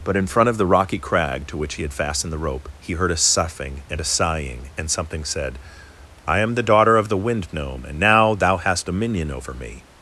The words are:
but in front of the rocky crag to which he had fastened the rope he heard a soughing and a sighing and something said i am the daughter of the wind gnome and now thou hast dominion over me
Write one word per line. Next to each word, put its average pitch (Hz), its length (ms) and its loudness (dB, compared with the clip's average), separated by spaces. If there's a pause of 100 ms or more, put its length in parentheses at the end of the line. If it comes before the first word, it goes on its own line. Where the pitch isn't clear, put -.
but 98 140 0
in 98 80 2
front 117 240 4
of 113 80 -2
the 104 80 2
rocky 95 320 4
crag 71 500 -2
to - 100 -10
which 76 180 -6
he 87 80 -8
had 73 100 -6
fastened 78 400 -4
the 78 60 -6
rope 71 400 -6
he - 140 -8
heard 87 180 0
a 82 60 -2
soughing 71 720 -2
and - 120 -6
a 78 40 -6
sighing 69 760 -2
and - 120 -8
something 80 360 -6
said 65 340 -6 (680)
i 87 140 2
am 110 140 0
the 120 100 0
daughter 110 320 6
of 107 140 4
the 101 80 2
wind 107 340 -2
gnome 65 320 -6
and 71 160 -10
now 110 340 6
thou 92 240 4
hast 90 300 0
dominion 95 460 -2
over 64 220 -8
me 62 320 -12 (160)